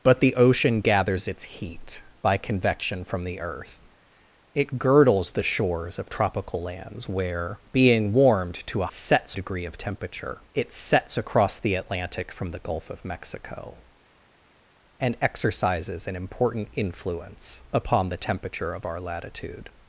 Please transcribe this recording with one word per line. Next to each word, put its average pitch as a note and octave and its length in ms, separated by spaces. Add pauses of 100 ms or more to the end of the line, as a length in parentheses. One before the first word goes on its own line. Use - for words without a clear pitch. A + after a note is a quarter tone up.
But B2+ 160
the C3 160
ocean B2 460
gathers G2 460
its - 160
heat - 580 (200)
by G2 160
convection F#2+ 640
from F2+ 200
the F2+ 160
earth. E2+ 420 (720)
It C#3+ 220
girdles B2+ 540
the - 120
shores F2 560
of F#2+ 100
tropical G2 520
lands F2+ 460
where, F2+ 520 (120)
being A#2 400
warmed G#2 440 (120)
to G#2 140
a E2+ 100
sets - 440
degree F#2+ 340
of E2+ 120
temperature, - 640 (140)
it - 180
sets - 440
across G#2+ 420
the G2+ 160
Atlantic F#2 580
from F#2 180
the E2+ 80
Gulf - 320
of - 140
Mexico, - 800 (1160)
and D3+ 240
exercises F2+ 840
an F#2 100
important G#2+ 580
influence - 880 (100)
upon G2+ 380
the F2 80
temperature F2 560
of F#2+ 100
our E2+ 160
latitude. - 680 (180)